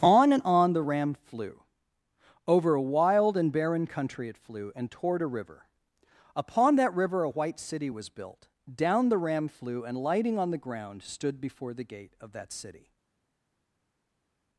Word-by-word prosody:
"On 240 +11 +9
and 270 - +3
on 175 0 +5
the 165 - +1
ram 145 -1 -1
flew. 115 -8 -13 0.8
Over 170 -2 +4
a 140 - 0
wild 185 +10 +3
and 165 -4 +1
barren 165 +2 0
country 130 -6 -7
it 110 - -15
flew 105 -3 -12
and 125 -1 -7
toward 175 +9 -3
a 165 - -1
river. 105 - -10 0.7
Upon 265 +5 +4
that 255 -6 +3
river 185 0 0
a 155 - -1
white 155 +3 -4
city 155 -3 -6
was 110 -7 -10
built. - - -16 0.2
Down 185 - +2
the 225 - +3
ram 160 -4 -2
flew, 125 -3 -9
and 120 +1 -7
lighting 215 - -1
on 180 -2 -1
the 165 - -3
ground, 105 -7 -11
stood 140 +6 -6
before 130 -2 -9
the 125 +1 -10
gate 100 -4 -17
of 115 -2 -19
that - - -13
city. - - -14
150 Hz, 175 wpm, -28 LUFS, 125-175 Hz, 0.8 s, On